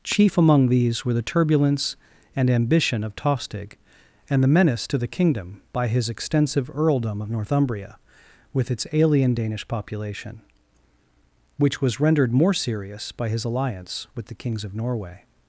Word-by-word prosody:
Chief 205 -4 +3
among 150 -6 +6
these 120 -2 +1
were 120 - 0
the 120 - 0
turbulence 145 -1 +2 0.4
and 130 -2 +2
ambition 120 -1 +2
of 110 -1 -8
Tostig, 120 -8 -3 0.6
and 135 -2 +3
the - - +5
menace 150 - +4
to 140 - -1
the 120 -1 -3
kingdom 110 - -1
by 125 -1 -1
his 120 0 0
extensive 145 +2 -1
earldom 130 -9 0
of 105 - -8
Northumbria 115 -1 -2 0.6
with 130 -1 -1
its 115 - -3
alien 145 -5 +4
Danish 110 -3 -4
population, 105 0 -8 1.2
which 145 -1 +1
was 130 -1 0
rendered 150 -5 +3
more 165 +10 +4
serious 105 - -5
by 120 - -5
his 110 0 -3
alliance 115 -7 -4
with 115 -3 -9
the 115 - -13
kings 110 -3 -6
of 105 0 -10
Norway. 110 -6 -6
125 Hz, 155 wpm, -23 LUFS, 110-145 Hz, 1.2 s, among